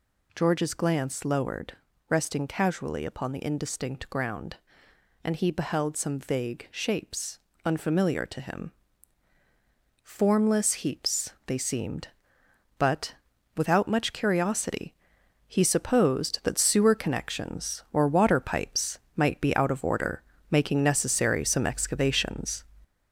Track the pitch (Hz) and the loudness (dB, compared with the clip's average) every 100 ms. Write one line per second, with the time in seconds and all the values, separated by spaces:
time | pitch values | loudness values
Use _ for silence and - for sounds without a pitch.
0 | _ _ _ - 170 170 160 - 170 160 | _ _ _ 0 2 2 -2 0 0 0
1 | 135 - 143 143 123 53 - - _ _ | -2 -4 -2 0 -2 -6 -10 -18 _ _
2 | _ 160 - 143 139 - 190 - - 78 | _ 0 0 -4 -4 0 0 0 -6 -6
3 | 76 - 131 135 - 147 147 - 127 135 | -6 -6 -8 -6 -4 -4 -4 -6 -8 -8
4 | - 135 123 95 - - _ _ _ _ | -8 -6 -4 -6 -12 -16 _ _ _ _
5 | _ _ 160 160 180 170 156 160 151 151 | _ _ -6 0 0 -2 -4 -2 -2 -4
6 | 151 139 - 135 120 120 - - - 202 | -4 -6 -4 -4 -4 -8 -12 -6 -4 -4
7 | - - - - _ _ 170 160 160 165 | -4 -10 -10 -12 _ _ -2 -2 2 2
8 | 190 80 - - 135 50 - _ _ _ | 2 0 -4 -8 -10 -10 -12 _ _ _
9 | - _ _ _ _ _ _ _ _ _ | -20 _ _ _ _ _ _ _ _ _
10 | - - 202 214 214 214 208 - 151 - | -20 0 4 4 4 2 0 -2 -4 -2
11 | - - - - - 131 - 127 104 - | -4 -2 -6 -12 -6 -4 -2 -4 -4 -6
12 | - _ _ _ _ _ _ _ 139 143 | -10 _ _ _ _ _ _ _ 2 2
13 | - - _ _ _ - 160 180 - 220 | -6 -14 _ _ _ -2 2 4 4 0
14 | - - 214 175 180 220 - - - _ | -2 -2 0 2 2 -2 -4 -6 -10 _
15 | _ _ _ _ _ - 180 165 - 247 | _ _ _ _ _ 2 4 2 2 4
16 | 165 131 151 - - - - 208 220 220 | 4 2 -4 -2 -2 2 2 6 6 4
17 | - 131 - - - - - - - 151 | 0 -2 -4 -8 -8 -8 -8 -10 -4 2
18 | 147 160 220 151 - 69 - - - - | 4 4 6 4 2 -4 -2 -4 -4 -10
19 | _ - 147 - 143 - 139 135 - - | _ 0 2 2 0 2 2 0 -2 0
20 | - - _ _ _ 151 143 143 143 139 | -2 -4 _ _ _ 2 4 4 4 2
21 | 131 - 117 113 - 139 117 - - 135 | 0 2 2 2 0 0 0 -2 -6 0
22 | 139 - - - - - - - - _ | 2 2 -2 -6 -8 -8 -12 -20 -20 _
23 | _ | _